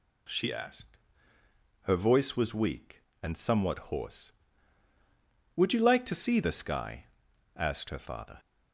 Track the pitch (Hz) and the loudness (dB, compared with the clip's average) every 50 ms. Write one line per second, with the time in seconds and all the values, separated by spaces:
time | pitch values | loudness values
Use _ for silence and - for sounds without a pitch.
0 | _ _ _ _ _ - - - - - 60 57 - - - - - - - _ | _ _ _ _ _ -8 -6 -4 -4 -4 -4 -6 -8 -10 -12 -16 -18 -18 -20 _
1 | _ _ _ _ _ _ _ _ _ _ _ _ _ _ _ _ _ - 95 87 | _ _ _ _ _ _ _ _ _ _ _ _ _ _ _ _ _ 0 0 2
2 | 95 113 123 139 135 - - 123 117 107 - 107 110 92 67 - - _ - - | 6 6 6 6 4 0 0 -2 -2 0 0 0 0 0 0 -4 -12 _ -20 -20
3 | _ _ _ _ - 85 82 - - - 117 107 98 90 71 - - - - 69 | _ _ _ _ -6 -6 -4 -2 0 2 2 2 2 0 -2 -4 -6 -6 -6 -6
4 | 55 - - - - - _ _ _ _ _ _ _ _ _ _ _ _ _ _ | -6 -6 -10 -12 -12 -14 _ _ _ _ _ _ _ _ _ _ _ _ _ _
5 | _ _ _ _ _ _ _ _ _ _ _ - 185 214 - 226 220 240 254 247 | _ _ _ _ _ _ _ _ _ _ _ 2 4 4 4 4 6 6 6 4
6 | 247 - 185 - - - 240 220 - 82 - - - - 73 67 57 53 55 - | 2 0 0 0 2 2 2 2 2 2 -2 -2 -4 -2 -4 -4 -4 -8 -12 -14
7 | - _ _ _ _ _ _ _ _ _ _ - 82 76 71 - - - 80 65 | -16 _ _ _ _ _ _ _ _ _ _ -4 -2 -2 -2 -4 -8 -8 -10 -12
8 | - - 62 55 53 - - - _ _ _ _ _ _ | -10 -10 -10 -10 -10 -14 -18 -20 _ _ _ _ _ _